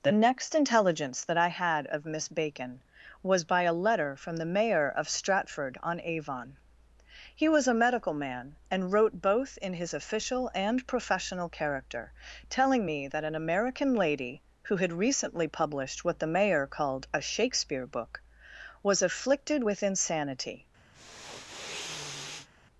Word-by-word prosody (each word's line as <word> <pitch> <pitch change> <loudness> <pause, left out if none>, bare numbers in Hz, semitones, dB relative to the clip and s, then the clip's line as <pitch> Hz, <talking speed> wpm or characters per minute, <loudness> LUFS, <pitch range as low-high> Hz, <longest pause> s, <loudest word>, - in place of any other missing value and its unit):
The 210 +3 +5
next 245 +7 +3
intelligence 185 - +3
that 170 -1 -1
I 170 +1 +6
had 170 -4 0
of 155 +1 -5
Miss 155 -1 -4
Bacon 140 -6 -5 0.4
was 190 -2 +3
by 180 +3 +3
a 170 -1 +3
letter 170 -6 +1
from 165 +3 -8
the 165 0 -4
mayor 200 -5 +3
of - - -2
Stratford 155 -9 -1
on 170 0 -3
Avon. 140 -6 -6 0.8
He 310 - +2
was 300 -4 +5
a 240 -2 +4
medical 235 -7 +3
man, 135 0 -7
and 185 0 -1
wrote 215 -3 +4
both 220 +8 +1
in 190 -2 -5
his 170 -1 -6
official 220 - -2
and 225 +8 0
professional 190 -7 -2
character, 145 -4 -5 0.4
telling 260 -6 +3
me 145 -3 -3
that 155 +2 -4
an 155 0 -4
American 235 - +1
lady, 145 - 0 0.2
who 205 - -1
had 185 -2 +1
recently 185 - +1
published 145 -1 -4
what 170 -2 0
the 160 +1 -2
mayor 185 -7 +4
called 135 -2 -3
a 155 - +1
"Shakespeare 145 - 0
book," 120 -1 -8 0.6
was 200 -2 +4
afflicted 280 - +1
with 205 -4 0
insanity. 165 -9 -1
175 Hz, 145 wpm, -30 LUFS, 150-215 Hz, 0.8 s, I